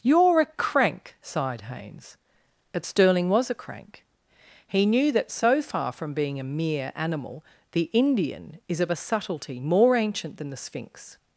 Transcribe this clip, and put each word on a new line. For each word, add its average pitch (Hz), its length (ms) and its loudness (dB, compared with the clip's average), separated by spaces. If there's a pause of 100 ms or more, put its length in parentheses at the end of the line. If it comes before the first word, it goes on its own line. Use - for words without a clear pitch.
"You're 330 400 6
a 302 40 2
crank," - 760 -2
sighed 131 400 -6
Haines. 110 560 -16 (540)
But 170 140 -6
Stirling 180 460 4
was 233 200 2
a 240 40 -4
crank. - 520 -14 (600)
He 196 200 2
knew 254 260 4
that 226 200 0
so 262 300 2
far 139 300 -4
from 147 220 -8
being 143 260 -2
a 131 40 -8
mere 143 520 -4
animal, 156 480 -6 (280)
the 170 200 -2
Indian 180 760 0
is 165 120 -4
of 170 100 0
a 170 60 -2
subtlety 156 640 -6
more 196 360 4
ancient 214 420 -4
than 143 120 -8
the 135 60 -10
Sphinx. - 640 -14 (180)